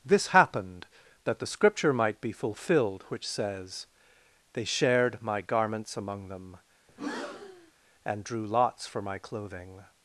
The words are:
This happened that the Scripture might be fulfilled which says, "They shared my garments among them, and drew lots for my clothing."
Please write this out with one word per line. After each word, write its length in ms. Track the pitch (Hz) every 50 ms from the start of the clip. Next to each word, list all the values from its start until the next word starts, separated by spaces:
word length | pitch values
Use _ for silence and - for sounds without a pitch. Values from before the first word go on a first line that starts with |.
| -
This 240 | 127 196 190 -
happened 600 | - - 190 170 - - 120 95 92 90 90 - _ _ - - - _ _ _
that 140 | - 117 -
the 80 | -
Scripture 460 | - - - - 208 208 - - 156 135
might 280 | 120 113 107 104 _
be 100 | - 117
fulfilled 720 | 101 - - 113 101 - - - 180 151 120 101 95 95 - -
which 180 | 127 113 - -
says, 580 | - - 113 104 98 95 92 92 92 - - _ _ _ _ _ _ _ _ _ _ _ _ _ -
"They 100 | 123 110
shared 560 | - - - 151 131 123 123 123 123 117 -
my 220 | 117 110 104 101
garments 520 | 90 - 120 113 110 107 110 110 107 - -
among 340 | 117 101 98 101 101 98 92
them, 280 | 95 92 92 92 90 87 _ _ _ _ _ _ _ - 294 294 - - 587 587 - - 403 381 370 359 339 _ _ _ _ _ _ _ _
and 200 | 107 104 104 98
drew 200 | - 120 113 110
lots 440 | 101 107 120 123 113 - - - -
for 140 | - 117
my 180 | 101 98 98 95
clothing." 640 | - - 127 107 104 98 95 90 90 95 95 95 98 - _ _